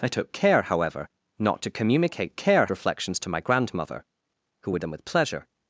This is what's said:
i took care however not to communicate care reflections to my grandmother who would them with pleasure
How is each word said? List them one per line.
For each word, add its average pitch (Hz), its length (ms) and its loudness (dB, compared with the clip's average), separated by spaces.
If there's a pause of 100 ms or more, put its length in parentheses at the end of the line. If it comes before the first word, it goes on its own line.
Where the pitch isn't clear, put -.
i - 60 -2
took - 240 -4
care 185 300 4
however 85 460 -2 (300)
not 107 240 0
to 107 80 -4
communicate 117 640 -2
care 185 320 4
reflections 92 520 -4
to 95 100 -8
my 80 100 -2
grandmother 107 640 -2 (580)
who - 80 -4
would 87 140 -2
them 82 100 -6
with 76 140 -12
pleasure 139 420 -2 (220)